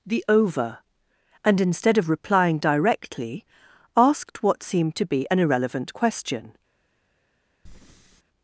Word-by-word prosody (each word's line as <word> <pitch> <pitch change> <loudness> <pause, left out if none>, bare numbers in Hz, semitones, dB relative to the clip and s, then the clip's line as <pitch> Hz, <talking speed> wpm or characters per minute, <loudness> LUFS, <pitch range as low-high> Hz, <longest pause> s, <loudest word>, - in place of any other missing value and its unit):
The 225 +4 -3
over, 165 - +2 0.6
and 210 -3 +4
instead 195 +5 +2
of 175 - +2
replying 170 +1 +2
directly, 145 - -1 0.5
asked 270 +5 +3
what 195 -3 0
seemed 165 -4 -2
to 210 - -1
be 135 -4 -3
an 185 0 +3
irrelevant 130 -5 -1
question. 135 - -4
170 Hz, 105 wpm, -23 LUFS, 135-210 Hz, 0.6 s, and